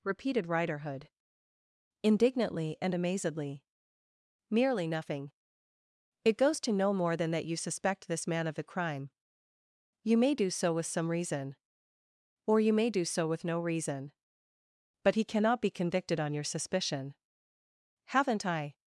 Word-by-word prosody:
repeated 215 Hz, +1 st, -1 dB
Riderhood, 150 Hz, -4 st, -2 dB, 1.0 s
indignantly 215 Hz, -, +3 dB
and 185 Hz, 0 st, 0 dB
amazedly. 165 Hz, -6 st, -3 dB, 0.8 s
'Merely 230 Hz, -5 st, +3 dB
nothing. 155 Hz, -3 st, -5 dB, 0.9 s
It 225 Hz, -2 st, +5 dB
goes 280 Hz, +4 st, +4 dB
to 230 Hz, -, 0 dB
no 195 Hz, 0 st, +3 dB
more 170 Hz, -3 st, +1 dB
than 165 Hz, -1 st, -1 dB
that 160 Hz, -2 st, -1 dB
you 165 Hz, +1 st, -3 dB
suspect 190 Hz, +4 st, -2 dB
this 165 Hz, -2 st, -3 dB
man 165 Hz, -1 st, 0 dB
of 155 Hz, -, -5 dB
the 155 Hz, -, -5 dB
crime. 150 Hz, -6 st, -5 dB, 0.9 s
You 230 Hz, +1 st, +5 dB
may 260 Hz, +5 st, +5 dB
do 205 Hz, -7 st, +1 dB
so 175 Hz, -1 st, +1 dB
with 165 Hz, 0 st, -1 dB
some 165 Hz, 0 st, -1 dB
reason, 155 Hz, -5 st, -3 dB, 0.9 s
or 220 Hz, -1 st, +5 dB
you 220 Hz, 0 st, +5 dB
may 220 Hz, +2 st, +4 dB
do 190 Hz, -6 st, 0 dB
so 170 Hz, 0 st, 0 dB
with 165 Hz, +2 st, -3 dB
no 165 Hz, 0 st, -1 dB
reason, 160 Hz, -5 st, -3 dB, 0.9 s
but 195 Hz, 0 st, +5 dB
he 220 Hz, -, +3 dB
cannot 220 Hz, +3 st, +2 dB
be 205 Hz, -, +2 dB
convicted 180 Hz, -2 st, -1 dB
on 150 Hz, -1 st, -1 dB
your 150 Hz, 0 st, -3 dB
suspicion. 150 Hz, -3 st, -2 dB, 0.9 s
'Haven't 255 Hz, -6 st, +2 dB
I 155 Hz, -5 st, -2 dB
170 Hz, 145 wpm, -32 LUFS, 160-210 Hz, 1.0 s, It